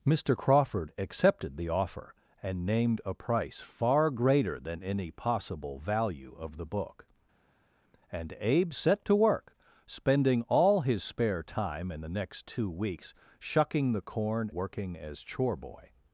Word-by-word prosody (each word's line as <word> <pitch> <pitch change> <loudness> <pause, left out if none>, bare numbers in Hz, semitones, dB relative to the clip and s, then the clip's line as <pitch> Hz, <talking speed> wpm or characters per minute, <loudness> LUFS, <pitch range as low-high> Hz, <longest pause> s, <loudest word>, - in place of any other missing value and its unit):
Mister 145 -2 +3
Crawford 135 - +3
accepted 70 - +2
the 85 0 -4
offer 90 +2 -3 0.3
and 90 -2 -4
named 115 +2 +2
a 95 - -4
price - - -2
far 145 +7 +2
greater 135 +2 +3
than 85 +1 -8
any 95 -3 -4
possible 95 -12 -4
value 90 - -2
of 80 -2 -10
the 85 0 -8
book, 100 +3 -6 1.0
and 80 -3 -8
Abe 160 - +3
set 200 +8 +2
to 205 - +6
work, 215 0 +3 0.3
spending 135 -3 +2
all 195 +10 +5
his 125 - 0
spare 100 -8 -1
time 90 -2 -4
in 75 - -9
the 80 - -9
next 95 +2 -6
two 110 -6 -4
weeks 90 0 -6 0.2
shucking 150 -4 +1
the 105 - 0
corn 110 +2 -3
working 90 0 -6
as 75 -2 -11
chore 125 -6 -2
boy. - - -16
105 Hz, 150 wpm, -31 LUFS, 85-130 Hz, 1.0 s, to